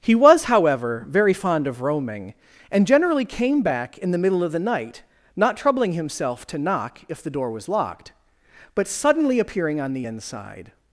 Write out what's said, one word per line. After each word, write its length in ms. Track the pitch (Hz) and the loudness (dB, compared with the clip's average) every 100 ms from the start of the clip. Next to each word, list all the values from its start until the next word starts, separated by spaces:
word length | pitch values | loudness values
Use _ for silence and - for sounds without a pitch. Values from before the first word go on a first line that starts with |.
He 140 | - | 2
was, 300 | 226 285 320 | 6 8 8
however, 600 | - 226 160 131 120 113 - | 6 4 4 2 -2 -4 -2
very 260 | 165 208 | 2 2
fond 340 | 185 190 160 139 | 2 0 0 -2
of 140 | 120 | -4
roaming, 520 | 131 151 123 107 95 - _ _ _ | -2 -2 -4 -8 -12 -18 _ _ _
and 160 | 202 196 | 2 4
generally 380 | 277 349 294 | 4 4 0
came 360 | 240 - 247 294 | -2 -2 0 0
back 360 | 180 123 123 - | 0 -2 -6 -6
in 120 | 185 | -2
the 60 | 175 | 0
middle 260 | 185 185 | 0 0
of 80 | 175 | 0
the 80 | 165 | -2
night, 440 | 202 202 117 - _ _ _ | -2 -4 -6 -14 _ _ _
not 220 | - 220 - | 0 0 2
troubling 360 | 285 262 214 | 0 0 0
himself 520 | 165 151 - 139 120 - | -2 -6 -4 -4 -6 -8
to 100 | 160 | -6
knock 440 | 156 185 117 - - | -2 -2 -6 -12 -14
if 140 | 151 | -12
the 80 | 156 | -8
door 220 | 139 127 | -6 -6
was 180 | 110 98 | -6 -4
locked 440 | 208 107 85 - _ _ _ _ - - | -4 -4 -8 -20 _ _ _ _ -20 -8
but 140 | - 185 | -4 -4
suddenly 500 | - 294 302 294 247 | 0 0 2 2 0
appearing 440 | 202 196 160 151 | -2 -2 -2 -2
on 100 | 135 | -4
the 160 | 131 | -6
inside. 680 | 117 113 - 107 101 101 85 _ _ | -6 -10 -12 -14 -14 -18 -20 _ _